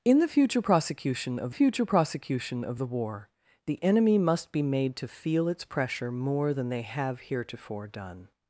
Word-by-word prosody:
In 250 +3 +7
the 335 +3 +5
future 270 -6 +3
prosecution 145 -9 +1
of 125 0 -6
future 255 - +3
prosecution 140 -9 0
of 120 +1 -7
the 135 - -3
war 110 -5 -6 0.4
the 150 +1 -4
enemy 215 +3 +5
must 165 -3 +1
be 150 - 0
made 135 -2 0
to 130 0 -8
feel 165 +5 -1
its 175 0 -4
pressure 125 -3 -3
more 140 +3 -1
than 130 -3 -3
they 120 -1 -4
have 130 +3 -4
heretofore 120 -5 -8
done. 95 -3 -14
135 Hz, 175 wpm, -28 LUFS, 125-170 Hz, 0.4 s, In